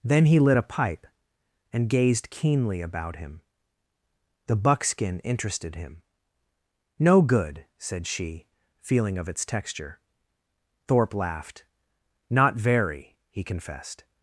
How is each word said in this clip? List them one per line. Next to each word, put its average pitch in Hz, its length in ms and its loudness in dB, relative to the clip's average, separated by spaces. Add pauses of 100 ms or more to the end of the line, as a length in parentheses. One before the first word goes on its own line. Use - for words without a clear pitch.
Then 147 220 4
he 156 140 8
lit 139 180 6
a 120 80 4
pipe, 101 440 -4 (680)
and 120 160 -2
gazed 127 400 2
keenly 123 520 0
about 82 360 -8
him. 78 240 -14 (1040)
The 117 80 2
buckskin 104 680 0
interested 101 540 -6
him. 80 280 -14 (960)
"No 180 220 8
good," 90 440 0 (120)
said 87 300 -8
she, 82 400 -8 (340)
feeling 104 380 0
of 85 100 -6
its - 160 -8
texture. 80 540 -10 (880)
Thorpe 120 260 2
laughed. 87 520 -8 (640)
"Not 131 260 2
very," 107 600 -2 (120)
he 98 140 -10
confessed. - 640 -10 (180)